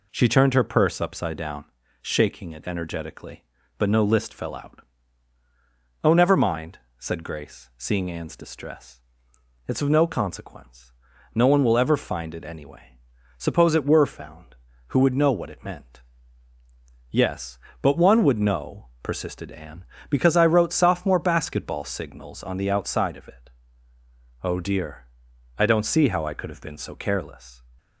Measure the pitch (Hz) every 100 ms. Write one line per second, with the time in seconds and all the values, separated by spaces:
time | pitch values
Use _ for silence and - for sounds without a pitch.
0 | _ - 120 135 135 127 113 - 95 -
1 | 85 - 85 80 78 73 - _ _ _
2 | - - 107 - 90 78 90 85 82 82
3 | 78 - 82 82 _ _ _ _ 101 110
4 | 104 107 - - 80 71 - - _ _
5 | _ _ _ _ _ _ _ _ _ _
6 | 151 165 175 180 104 80 80 - _ _
7 | - 85 82 76 73 - - _ - 101
8 | 90 85 80 - - - 80 - - -
9 | _ _ _ _ _ _ - 120 143 151
10 | 165 131 98 - - - - - - _
11 | _ _ _ 113 127 143 127 117 127 151
12 | - 87 82 82 76 80 73 - - _
13 | _ _ _ _ - 165 170 156 139 156
14 | 139 - 85 87 - - _ _ _ 131
15 | 131 131 143 101 82 90 98 78 - -
16 | _ _ - _ _ _ _ _ _ _
17 | _ 123 110 73 - - - - 139 147
18 | 180 226 165 110 104 85 73 104 - _
19 | - 87 87 - 80 78 76 82 - -
20 | - 135 170 165 165 170 170 - 175 175
21 | 196 185 175 170 - 104 - 76 73 -
22 | 76 73 76 - 92 92 98 101 - 117
23 | 92 65 - - - _ _ _ _ _
24 | _ _ _ _ 92 90 90 98 80 -
25 | - _ _ _ _ - 107 110 107 160
26 | 139 90 78 76 82 78 - 76 - 76
27 | 101 101 76 - - - _ _ _ _